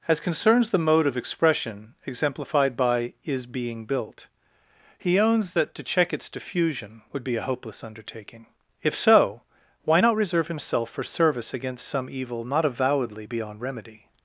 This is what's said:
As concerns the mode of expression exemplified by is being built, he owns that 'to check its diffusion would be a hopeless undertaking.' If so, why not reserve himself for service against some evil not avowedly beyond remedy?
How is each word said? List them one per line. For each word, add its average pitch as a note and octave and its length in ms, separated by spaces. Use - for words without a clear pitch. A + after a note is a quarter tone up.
As D#3+ 120
concerns A3+ 520
the F#3 80
mode D#3+ 280
of B2 80
expression A#2 800
exemplified C#3 720
by A#2+ 380
is C3+ 220
being A#2 400
built, A2+ 420
he F3+ 220
owns A3 340
that D#3 220
'to - 80
check - 300
its - 180
diffusion C3+ 720
would C3 120
be A#2+ 120
a G#2+ 60
hopeless A#2+ 420
undertaking.' A2+ 640
If - 140
so, B2 460
why D#3+ 160
not A3 180
reserve F3+ 320
himself C#3+ 420
for C3 140
service D3 500
against B2+ 340
some C3 220
evil A#2+ 340
not D3 220
avowedly B2+ 600
beyond G#2+ 380
remedy? A2+ 460